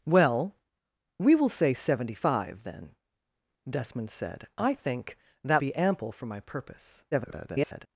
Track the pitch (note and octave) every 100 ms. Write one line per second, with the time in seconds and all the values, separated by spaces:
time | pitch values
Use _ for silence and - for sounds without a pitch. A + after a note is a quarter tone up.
0 | - F#3 D3 A#2 F#3 _ _ _ _ _
1 | _ - G#3 D#4 C4+ - D3+ B2+ - B2
2 | A#2 G#2+ C#3+ B2 F#2+ G2+ A2 F#2 D#2+ _
3 | _ _ _ _ _ _ - C#3 B2 B2
4 | G#2+ - F2+ - - - A#3 C#4 C#3 B2
5 | - - _ _ C3+ D3+ C#3 C#3 F#3 F#3+
6 | A2+ - A2+ G#2 - C#3 - - - -
7 | _ C#3 - - - G#2+ D3 - -